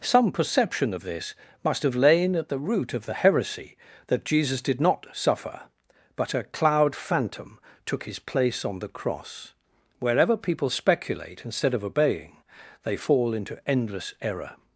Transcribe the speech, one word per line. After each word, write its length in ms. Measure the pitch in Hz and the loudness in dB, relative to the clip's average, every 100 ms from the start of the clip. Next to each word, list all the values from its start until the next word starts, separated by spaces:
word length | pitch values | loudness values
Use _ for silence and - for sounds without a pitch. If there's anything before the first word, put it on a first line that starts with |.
Some 280 | - - 226 | 4 4 4
perception 640 | - 160 - 214 - 127 | 0 0 2 2 0 0
of 100 | 92 | 0
this 320 | 90 85 - - - _ | -4 -6 -8 -14 -20 _
must 180 | 160 127 | -2 0
have 140 | 139 123 | 0 6
lain 400 | 139 170 180 180 | 6 6 4 0
at 100 | 156 | -2
the 120 | 135 | -4
root 340 | 151 233 - | -2 -2 -2
of 120 | 120 | -6
the 100 | 104 | -6
heresy 640 | 107 190 160 117 - - _ - - - | 2 4 4 0 -8 -14 _ -20 -20 -2
that 180 | 127 | -2
Jesus 360 | - 151 135 131 | 2 0 2 -2
did 200 | - 127 | -2 2
not 260 | 170 - - | 2 2 -8
suffer, 500 | - - 107 - - - _ _ _ _ | 0 0 0 -4 -12 -18 _ _ _ _
but 200 | - 113 | -6 -4
a 80 | 131 | -4
cloud 520 | 107 - 156 151 147 | -6 0 2 4 2
phantom 640 | - - 165 113 - 98 110 - - - | 0 -2 0 0 -6 -14 -18 -20 -14 -8
took 160 | 131 | -6
his 140 | - 98 | -6 -12
place 440 | - 139 127 - | -4 0 0 0
on 180 | 110 95 | -6 -6
the 80 | 101 | -8
cross. 680 | - 123 76 - - - _ _ _ _ _ | -4 -4 -4 -10 -18 -18 _ _ _ _ _
Wherever 380 | 123 120 180 226 | 0 4 4 2
people 320 | - 165 131 | -2 -2 -2
speculate 800 | - - 170 - 80 80 90 120 | 0 2 2 -2 -6 -6 -12 -10
instead 260 | - 139 | -2 0
of 100 | 120 | 0
obeying, 540 | 101 147 151 87 78 - _ - - - | -2 0 2 0 -8 -20 _ -20 -20 -10
they 120 | - | -6
fall 380 | 101 - 139 120 | -4 2 2 2
into 260 | 110 98 - - | -2 -6 -8 0
endless 460 | 131 113 98 - - | 0 0 -6 -10 -6
error." 360 | 113 92 71 - _ | -4 -4 -8 -14 _